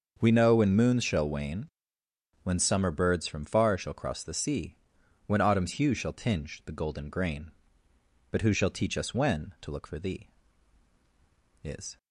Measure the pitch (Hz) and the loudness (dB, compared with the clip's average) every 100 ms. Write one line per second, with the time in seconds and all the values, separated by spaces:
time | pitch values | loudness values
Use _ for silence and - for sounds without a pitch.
0 | _ _ 117 117 117 113 101 98 120 123 | _ _ 4 6 6 6 6 6 4 2
1 | - 85 76 73 71 95 156 _ _ _ | 0 0 0 -2 -4 -6 -10 _ _ _
2 | _ _ _ _ 95 90 - 98 95 76 | _ _ _ _ -4 0 2 2 0 2
3 | 90 87 - 76 73 110 113 92 73 - | 2 2 -2 -10 -2 2 2 0 -6 -8
4 | 65 - - - - 135 78 _ _ _ | -8 -8 -8 -6 -4 -4 -6 _ _ _
5 | _ _ - 104 101 101 90 - 147 113 | _ _ -2 2 4 2 0 0 0 0
6 | 80 - 127 92 73 - - 78 78 73 | -4 -4 -2 -2 -4 -14 -14 -6 -6 -4
7 | 73 90 92 73 80 _ _ _ _ _ | -8 -4 -2 -4 -12 _ _ _ _ _
8 | _ _ _ 90 107 98 113 - 98 - | _ _ _ 0 0 2 0 -2 -4 -4
9 | 85 113 143 80 82 - - 73 - 78 | -6 -2 -2 -2 -6 -14 -10 -10 -10 -8
10 | 95 90 - _ _ _ _ _ _ _ | -8 -8 -14 _ _ _ _ _ _ _
11 | _ _ _ _ _ _ 76 - - - | _ _ _ _ _ _ -12 -12 -14 -18
12 | _ | _